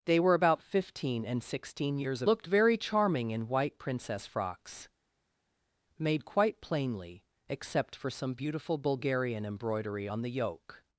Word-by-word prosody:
They 165 -1 +6
were 180 +1 +7
about 170 -2 +5
fifteen 155 - -2
and 120 +1 -2
sixteen 140 +1 -4
years 135 -2 -3
looked 220 -4 +3
very 220 +4 +7
charming 205 - +2
in 110 0 -3
white 135 +4 0
Princess 125 -3 -5
frocks, - - -6 1.1
made 155 -3 0
quite 210 +2 +2
plainly, 110 - -4 0.2
except - - -3
for 135 - -5
some 130 +1 -4
beautiful 150 +5 -3
Bulgarian 130 -5 0
embroidery 105 -1 -4
on 105 +3 -4
the 120 - -4
yoke. 115 -9 -5
135 Hz, 140 wpm, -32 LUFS, 115-165 Hz, 1.1 s, were